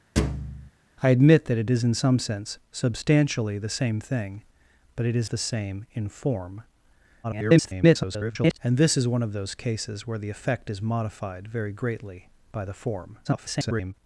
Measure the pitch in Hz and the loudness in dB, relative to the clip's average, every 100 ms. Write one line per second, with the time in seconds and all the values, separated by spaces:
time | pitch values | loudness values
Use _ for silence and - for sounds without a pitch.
0 | _ - - 71 - - - _ _ - | _ 0 0 -4 -10 -12 -18 _ _ 0
1 | 131 127 143 160 - 113 110 123 120 110 | 4 8 8 8 6 -2 2 2 2 2
2 | 135 127 - 101 104 - _ - 127 110 | 2 2 0 -8 -8 -16 _ -2 -2 0
3 | - 147 143 - 107 101 104 - 123 107 | 2 4 4 0 -4 -4 -6 -2 -2 -2
4 | - 127 98 101 _ _ _ _ _ - | -2 -4 -4 -10 _ _ _ _ _ -4
5 | 117 120 110 117 - 113 101 98 110 - | 0 0 -2 -4 -4 -4 -6 -8 -8 -8
6 | 104 - 147 107 90 101 - _ _ _ | -8 -4 -4 -4 -6 -14 -18 _ _ _
7 | _ _ 117 110 107 160 - 92 165 156 | _ _ -8 -4 4 4 4 4 6 6
8 | 95 104 110 110 131 - 120 123 160 139 | 0 -2 -4 2 0 2 0 4 4 4
9 | 120 120 113 104 98 - 123 110 - 101 | 0 0 -2 -4 -6 -6 -4 -4 -6 -10
10 | 117 113 104 101 - 120 - 98 110 117 | -8 -6 -6 -6 -4 -4 -6 -6 -2 -2
11 | 110 - 101 92 104 117 104 101 120 113 | -2 -6 -10 -10 -8 -6 -6 -4 -6 -6
12 | 101 90 - _ _ 110 98 98 127 98 | -10 -16 -20 _ _ -8 -8 -6 -6 -6
13 | 82 107 - - - - 123 113 92 98 | -10 -12 -4 -4 -2 -4 -2 -2 -4 -10